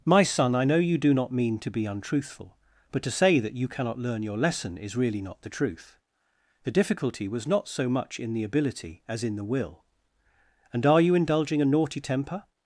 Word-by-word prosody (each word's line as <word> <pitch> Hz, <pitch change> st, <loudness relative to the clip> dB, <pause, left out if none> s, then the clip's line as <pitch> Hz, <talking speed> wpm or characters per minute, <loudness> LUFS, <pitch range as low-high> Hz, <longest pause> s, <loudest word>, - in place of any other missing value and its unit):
"My 190 Hz, +4 st, +8 dB
son, 125 Hz, -7 st, +2 dB
I 125 Hz, -, +3 dB
know 145 Hz, +4 st, +4 dB
you 170 Hz, 0 st, +3 dB
do 145 Hz, -2 st, +5 dB
not 130 Hz, -2 st, 0 dB
mean 120 Hz, -3 st, 0 dB
to -, -, -6 dB
be 110 Hz, -2 st, -3 dB
untruthful, 105 Hz, +8 st, -5 dB, 0.3 s
but -, -, -3 dB
to -, -, -3 dB
say 185 Hz, -5 st, +5 dB
that 110 Hz, -3 st, -5 dB
you 130 Hz, 0 st, -3 dB
cannot 120 Hz, -1 st, -5 dB
learn 120 Hz, -3 st, -4 dB
your 105 Hz, -1 st, -6 dB
lesson 110 Hz, -, -1 dB
is 105 Hz, +1 st, -10 dB
really 120 Hz, -5 st, 0 dB
not 95 Hz, -2 st, -12 dB
the -, -, -11 dB
truth; -, -, -5 dB, 0.7 s
the -, -, -4 dB
difficulty 175 Hz, -, 0 dB
was 120 Hz, +2 st, -6 dB
not 205 Hz, +1 st, +1 dB
so 135 Hz, -4 st, -3 dB
much 125 Hz, 0 st, -3 dB
in 115 Hz, -1 st, -5 dB
the 115 Hz, -1 st, -2 dB
ability 105 Hz, -, -3 dB
as 115 Hz, +1 st, -6 dB
in 110 Hz, -3 st, -2 dB
the 105 Hz, -, -7 dB
will. 125 Hz, +2 st, -4 dB, 0.9 s
And 120 Hz, +3 st, -1 dB
are 155 Hz, +2 st, +8 dB
you 170 Hz, +2 st, +5 dB
indulging 155 Hz, -3 st, +2 dB
a -, -, +3 dB
naughty 145 Hz, +1 st, +2 dB
temper?" 145 Hz, +8 st, -4 dB
130 Hz, 215 wpm, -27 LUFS, 115-155 Hz, 0.9 s, My